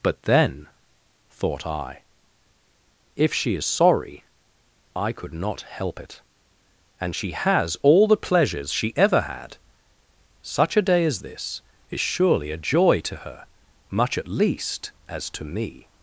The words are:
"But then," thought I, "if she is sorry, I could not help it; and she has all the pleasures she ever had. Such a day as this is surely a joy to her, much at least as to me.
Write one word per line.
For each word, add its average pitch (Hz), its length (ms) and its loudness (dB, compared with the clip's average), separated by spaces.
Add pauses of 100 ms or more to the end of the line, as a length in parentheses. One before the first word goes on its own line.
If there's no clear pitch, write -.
"But 90 200 0
then," 107 440 2 (640)
thought 76 360 -2
I, 73 340 -6 (1120)
"if 151 200 2
she - 180 -2
is 80 140 -4
sorry, 135 580 2 (720)
I 101 160 -2
could 80 200 -10
not 87 300 -6
help - 400 -8
it; - 220 -16 (800)
and 90 160 -4
she 90 160 -6
has 135 500 0
all 175 240 8
the 208 100 6
pleasures 85 540 0
she - 240 -2
ever 175 280 4
had. - 340 -10 (840)
Such - 360 0
a 208 60 4
day 175 220 4
as 131 160 0
this - 420 -12 (280)
is - 80 -6
surely 95 540 0
a 80 40 -4
joy 131 440 4
to - 160 -8
her, - 280 -14 (460)
much 113 260 0
at - 120 -6
least - 640 -2 (160)
as 80 220 -8
to - 120 -10
me. 76 460 -6 (140)